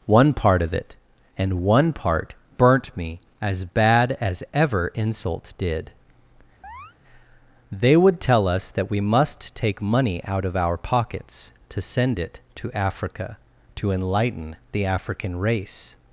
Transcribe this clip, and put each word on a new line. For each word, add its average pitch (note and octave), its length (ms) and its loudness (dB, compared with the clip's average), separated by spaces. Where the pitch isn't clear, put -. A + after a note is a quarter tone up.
"One B2+ 260 6
part F#2 300 4
of E2+ 100 -2
it, - 220 -6
and F#2 240 -2
one B2+ 320 4
part - 400 -2
burnt B2+ 400 4
me E2 240 -8
as F#2+ 260 -4
bad A#2 540 2
as F#2+ 220 -4
ever A#2+ 440 0
insult G#2+ 640 -4
did. F2 320 -4
They A#2+ 240 2
would F3+ 240 6
tell A2+ 280 4
us F#2 240 -2
that F#2+ 180 -4
we G2+ 120 0
must A2+ 540 0
take G#2+ 280 -2
money G#2+ 420 0
out F#2+ 220 -2
of F2+ 100 -2
our F2 220 0
pockets - 720 -4
to - 140 -6
send B2 360 -2
it - 220 -8
to - 180 -10
Africa, G2+ 640 -6
to G2+ 160 -2
enlighten F#2 680 -2
the G2+ 160 -2
African F#2 500 -4
race. G2+ 600 -4